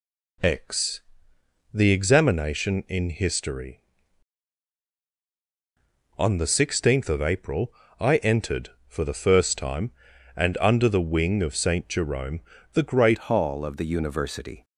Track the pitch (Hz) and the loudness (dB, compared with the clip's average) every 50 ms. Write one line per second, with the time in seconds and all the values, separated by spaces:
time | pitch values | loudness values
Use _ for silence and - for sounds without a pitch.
0 | _ _ _ _ _ _ _ _ - 87 76 - - _ - - - - - - | _ _ _ _ _ _ _ _ 0 0 0 0 -6 _ -6 -6 -4 -6 -8 -12
1 | _ - - - _ _ _ _ _ _ _ _ _ _ - 107 104 101 98 95 | _ -20 -20 -20 _ _ _ _ _ _ _ _ _ _ 0 4 4 4 4 4
2 | 95 95 131 151 165 139 87 80 76 76 78 - - 101 98 95 - _ 92 92 | 4 6 6 6 6 4 2 0 -2 -4 -4 -4 -2 -2 -2 -2 -4 _ -4 -2
3 | 90 87 78 - 98 85 - - - - 69 65 64 65 - _ _ _ _ _ | -2 -4 -2 -2 -2 -2 -2 -4 -6 -6 -8 -8 -10 -12 -14 _ _ _ _ _
4 | _ _ _ _ _ _ _ _ _ _ _ _ _ _ _ _ _ _ _ _ | _ _ _ _ _ _ _ _ _ _ _ _ _ _ _ _ _ _ _ _
5 | _ _ _ _ _ _ _ _ _ _ _ _ _ _ _ _ _ _ _ _ | _ _ _ _ _ _ _ _ _ _ _ _ _ _ _ _ _ _ _ _
6 | _ _ _ - 80 110 101 85 80 - - - 143 - - - - - 135 139 | _ _ _ -2 0 0 2 0 0 0 0 0 0 0 -2 0 2 2 2 2
7 | - - 78 71 73 80 92 - - - 69 80 117 - _ _ _ _ _ _ | 0 -2 -2 -2 0 -2 -2 -4 -4 -6 -4 -4 -4 -4 _ _ _ _ _ _
8 | 98 127 160 - - 110 113 113 - - - 64 62 - _ _ _ _ - - | 0 0 0 2 2 2 2 2 0 -2 -6 -6 -6 -10 _ _ _ _ -6 -4
9 | 80 71 71 - - 98 95 92 85 - - - - 65 67 78 104 120 _ _ | -4 -4 -4 -2 4 6 6 6 4 2 -4 -6 -6 -6 -4 -6 -6 -8 _ _
10 | _ - - - - - - - 85 90 87 - 92 104 117 117 120 117 101 92 | _ -20 -20 -20 -20 -18 -6 -2 -2 -2 0 2 2 2 4 4 2 2 2 0
11 | 85 80 82 80 82 87 104 104 90 73 - - - 90 87 87 - - - 92 | 0 0 0 0 2 2 0 0 -2 -4 -4 -2 -2 0 0 0 -4 -4 -4 -4
12 | 82 71 69 65 65 67 80 85 - _ - - - _ _ 165 147 - - 131 | -2 -2 -4 -6 -6 -6 -8 -8 -10 _ -20 -20 -20 _ _ -2 -2 0 2 4
13 | 117 113 113 - - - 117 104 82 73 71 73 73 76 71 78 85 78 85 85 | 4 4 4 2 0 0 0 0 0 0 -4 -6 -8 -8 -6 -6 -4 -2 -2 -2
14 | 78 76 71 78 71 71 - - - - - - _ _ _ | -2 -2 -2 -4 -4 -4 -6 -12 -12 -12 -14 -16 _ _ _